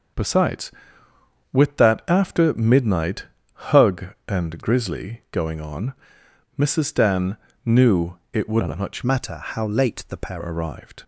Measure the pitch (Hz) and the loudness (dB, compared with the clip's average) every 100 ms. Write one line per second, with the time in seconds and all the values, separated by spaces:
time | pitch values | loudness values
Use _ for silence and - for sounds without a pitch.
0 | _ - 107 185 175 - - - - _ | _ -6 0 0 0 -4 -12 -18 -20 _
1 | _ _ _ _ _ 123 143 - 113 113 | _ _ _ _ _ 2 2 4 4 4
2 | - 180 190 - 165 - 113 131 120 90 | 0 0 2 2 0 2 4 4 4 0
3 | 82 - - _ _ - - 147 113 90 | -2 -6 -12 _ _ -18 2 6 6 2
4 | 92 - - 98 82 78 - 123 107 69 | -10 -14 -4 -2 -2 -4 0 0 0 -6
5 | 78 117 _ 92 80 80 78 76 120 - | -8 -12 _ -4 -4 -4 -8 -6 -6 -8
6 | _ _ _ _ _ - 143 - 143 - | _ _ _ _ _ -4 -2 -2 -2 2
7 | 107 92 92 101 _ _ - 120 127 90 | 2 2 -2 -6 _ _ 2 4 6 4
8 | 85 90 _ 110 - 110 87 82 98 - | 0 -8 _ -4 0 -2 -2 -4 -8 -4
9 | 123 131 - 78 - - 107 107 131 - | -2 -2 -4 -12 -10 -6 -2 0 -2 -4
10 | - 95 - 87 82 82 82 73 - - | -12 -12 -8 -8 -6 -4 -6 -8 -18 -20